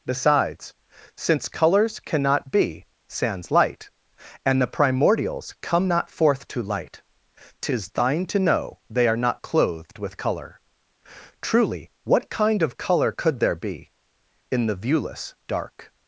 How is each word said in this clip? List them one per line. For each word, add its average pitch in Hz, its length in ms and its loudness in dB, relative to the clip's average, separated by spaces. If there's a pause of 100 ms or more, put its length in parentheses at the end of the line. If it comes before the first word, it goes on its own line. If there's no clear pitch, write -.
Besides, 127 680 0 (420)
since - 320 0
colours 202 520 2
cannot 139 520 0
be, 98 340 0 (220)
sans 98 440 -4
light, 135 380 0 (560)
And 131 160 2
the 123 60 2
primordials 131 960 0
come 180 300 0
not 175 200 -2
forth 143 400 2
to 120 140 -4
light, 98 400 -6 (580)
'Tis 120 300 -4
thine 147 360 0
to 202 120 -2
know 113 500 0
they 117 200 2
are 113 80 2
not 120 260 -2
clothed 90 560 -2
with 98 180 -6
colour 80 440 -6 (800)
Truly, 143 500 0 (140)
what 170 260 2
kind 214 320 0
of 135 140 -4
colour 143 360 0
could 139 280 -2
there 95 160 2
be 87 340 -8 (600)
In 120 160 0
the 104 100 -2
viewless 107 580 -4 (120)
dark? - 460 -8 (160)